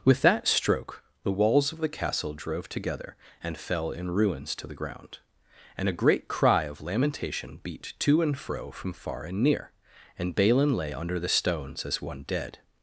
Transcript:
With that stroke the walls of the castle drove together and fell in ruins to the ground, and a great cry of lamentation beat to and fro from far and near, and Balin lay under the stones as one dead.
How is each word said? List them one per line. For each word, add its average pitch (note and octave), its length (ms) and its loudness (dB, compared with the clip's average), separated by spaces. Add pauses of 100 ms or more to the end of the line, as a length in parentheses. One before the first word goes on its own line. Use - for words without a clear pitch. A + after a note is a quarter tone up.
With - 200 6
that G#3 240 4
stroke - 560 0 (200)
the G2+ 80 -2
walls A2 400 4
of D#3+ 60 -14
the D#3+ 120 -2
castle D#2 440 -4
drove D#2+ 340 -6
together - 480 -6 (280)
and E2+ 140 -6
fell D#2+ 340 -2
in F2 180 -6
ruins F2 460 2
to - 120 -10
the D2+ 80 -10
ground, - 460 -10 (580)
and F#2+ 120 0
a F#2 40 0
great A#2 360 2
cry G#2 340 4
of D2+ 180 -8
lamentation E2 800 -4
beat - 360 -8
to D3+ 220 4
and D3 160 0
fro C#2 340 -6
from F2+ 220 -6
far - 300 -6
and F#2 200 0
near, C#3 280 2 (460)
and F2+ 180 -2
Balin B2 400 4
lay D#2 180 -2
under E2+ 260 -2
the E2+ 80 -2
stones D#2+ 580 -2
as - 160 -4
one D#2 220 -8
dead. D#2 360 -6 (240)